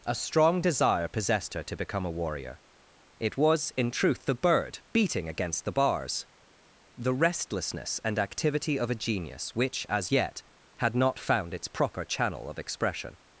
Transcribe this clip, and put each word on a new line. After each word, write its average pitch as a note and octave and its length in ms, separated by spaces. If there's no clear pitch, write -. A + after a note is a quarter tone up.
A A#2+ 100
strong E3 460
desire A#2+ 460
possessed G#2+ 460
her D#2+ 100
to - 140
become F#2 280
a F2 60
warrior; D2+ 480
it - 180
was, D#3 400
in A#2+ 140
truth, D3 340
the C#3 100
bird C3 440
beating D#3+ 360
against E2+ 340
the G#2 80
bars: F2+ 540
the B2 160
restlessness B2+ 880
and G#2+ 140
activity C#3+ 600
of A#2 100
a A#2+ 60
genius F2 600
which B2+ 340
as G2 220
yet B2+ 300
had A#2 180
not B2+ 240
found F#2 340
its F2 140
proper A2+ 360
channel D#2 460
of D2 80
expression. - 600